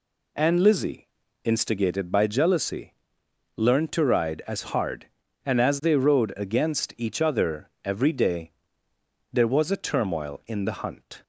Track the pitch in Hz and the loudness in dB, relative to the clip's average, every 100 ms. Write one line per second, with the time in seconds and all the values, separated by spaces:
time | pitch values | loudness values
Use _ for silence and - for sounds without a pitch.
0 | _ _ _ - 160 175 202 185 98 - | _ _ _ -2 2 4 4 4 -2 -6
1 | _ _ _ _ 117 113 - 101 95 92 | _ _ _ _ -2 -2 0 0 0 0
2 | 90 101 107 110 170 175 - - - _ | -2 0 0 2 0 0 -2 -8 -10 _
3 | _ _ _ _ _ - 113 135 160 - | _ _ _ _ _ 0 2 2 0 -2
4 | 143 98 82 78 - 110 - 131 80 60 | 2 2 0 -4 -6 -8 -4 -2 -2 -6
5 | - _ _ _ 143 123 127 143 156 147 | -14 _ _ _ -2 2 2 2 2 2
6 | 135 143 110 - 98 113 160 147 - - | 4 2 2 -2 -2 0 0 -4 -6 -6
7 | 117 - 160 120 87 78 - _ 98 101 | -6 -2 -2 2 0 -2 -10 _ -6 0
8 | 143 135 104 87 82 _ _ _ _ _ | 0 2 0 0 -8 _ _ _ _ _
9 | _ _ _ 123 117 139 156 196 - 135 | _ _ _ 2 2 2 0 -4 -2 0
10 | 101 82 73 71 - 107 98 98 95 71 | 0 -2 -4 -8 -6 -2 -2 -4 -8 -10
11 | _ - | _ -20